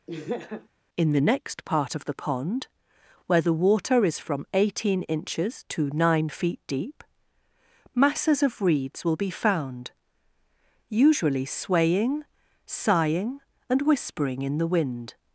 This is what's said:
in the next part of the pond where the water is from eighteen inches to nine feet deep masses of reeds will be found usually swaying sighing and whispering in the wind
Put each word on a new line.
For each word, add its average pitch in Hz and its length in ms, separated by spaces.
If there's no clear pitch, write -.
in 156 160
the 143 80
next - 440
part 147 320
of - 120
the 143 80
pond 151 540
where 170 160
the 165 100
water 202 540
is 160 120
from 143 360
eighteen 196 480
inches 165 680
to 143 240
nine 160 380
feet - 360
deep 165 380
masses 285 480
of 262 200
reeds 147 440
will 160 120
be 190 160
found 139 600
usually 208 560
swaying 190 800
sighing 185 760
and 269 140
whispering 147 600
in 139 160
the 165 100
wind 127 480